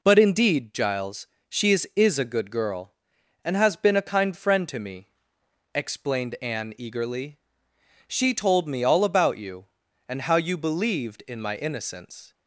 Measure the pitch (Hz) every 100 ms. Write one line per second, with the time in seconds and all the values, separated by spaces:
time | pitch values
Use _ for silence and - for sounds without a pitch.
0 | 202 202 208 185 233 151 113 - 107 98
1 | 98 101 - _ _ - 208 196 - -
2 | 214 139 120 120 98 113 110 92 92 _
3 | _ _ _ _ - 190 214 - 208 196
4 | 196 196 196 175 202 196 175 127 101 92
5 | _ _ _ _ _ _ _ 143 143 -
6 | 143 131 123 117 123 110 110 107 117 117
7 | 117 123 143 147 _ _ _ _ _ _
8 | _ - 262 247 208 185 156 131 123 170
9 | 202 185 160 - 98 92 98 _ _ _
10 | - 131 127 165 165 175 156 160 233 175
11 | 117 104 - 117 107 104 156 131 - 90
12 | - - - _